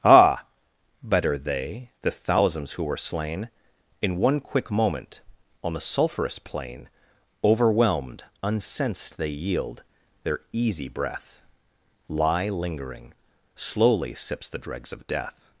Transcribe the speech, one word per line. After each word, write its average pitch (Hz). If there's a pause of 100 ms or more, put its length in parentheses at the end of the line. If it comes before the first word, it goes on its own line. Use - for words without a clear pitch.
Ah! 104 (580)
better 85
they, 71 (140)
the 87
thousands 82
who 87
were 71
slain, 82 (520)
In 92
one 131
quick -
moment, 101 (420)
on 85
the 80
sulphurous -
plain 62 (540)
Overwhelmed, 107 (200)
unsensed 107
they 78
yield 73 (400)
their 78 (140)
easy 101
breath: - (680)
lie 82
lingering, 69 (420)
slowly 104
sips -
the -
dregs 62
of -
death. 73 (180)